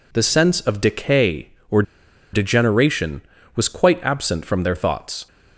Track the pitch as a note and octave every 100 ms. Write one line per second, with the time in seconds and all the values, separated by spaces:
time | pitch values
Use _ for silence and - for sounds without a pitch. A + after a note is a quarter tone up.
0 | _ A#2 A2+ D#3 F3 F3+ - G2+ G#2+ -
1 | - C#3 A2 D#2 - _ _ G#2+ G#2 _
2 | _ _ _ G#2+ G2 A#2+ A#2 G#2+ D3 -
3 | D#2+ C#2 _ _ _ - - - F3+ -
4 | B2+ C#3 - E2+ - F#2+ F2+ F2 E2+ C#2+
5 | - - - _ _